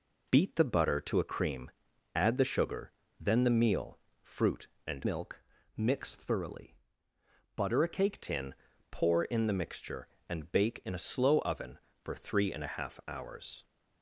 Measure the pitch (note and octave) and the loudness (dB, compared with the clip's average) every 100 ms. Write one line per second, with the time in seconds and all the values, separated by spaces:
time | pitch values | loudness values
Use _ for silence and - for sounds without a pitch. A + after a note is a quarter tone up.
0 | _ _ _ C3 F#3+ - C#3 F2+ D2+ D2 | _ _ _ 4 4 2 2 4 2 0
1 | - G2 E2 - E2+ C2 D2 _ _ _ | 0 0 0 0 -2 -2 -10 _ _ _
2 | _ E2+ G2 B2+ B2+ - D2 B1 - _ | _ 0 2 2 0 2 0 -2 -10 _
3 | _ _ E2+ A#2 B2 A#2 A#2 E2+ A1+ - | _ _ 2 4 4 4 4 2 -2 -12
4 | _ _ - - G#2+ - - _ - C#2 | _ _ -20 2 2 2 -12 _ -8 -4
5 | G#2+ E2 F2 - _ _ _ - A2 C3+ | -2 -2 -6 -14 _ _ _ -2 0 0
6 | - - - G#2+ E2 D#2+ - _ _ _ | -4 -8 -4 -2 -2 -8 -16 _ _ _
7 | _ _ _ _ _ - G2 B2 E3+ - | _ _ _ _ _ -4 0 2 0 0
8 | G3+ - - D2 C2+ - _ _ _ - | -2 -2 -4 -4 -4 -10 _ _ _ -2
9 | E2 E2+ E3+ A#2 A2 F#2+ E2 - - C2+ | 2 2 0 0 0 0 -2 -8 -10 -10
10 | - _ - E2+ D#2 G2 A2 - - F#2 | -10 _ -8 -8 0 2 2 -2 -6 -6
11 | - - B2+ D3+ F2 D#2+ B1+ - _ _ | -4 0 4 4 2 -4 -8 -14 _ _
12 | - C#2+ - G2+ G2+ D2 D2 - C#2 - | -10 -10 -2 0 0 -2 -8 -6 -8 -8
13 | - C2+ B1+ - - - _ _ _ _ | -10 -10 -10 -12 -14 -14 _ _ _ _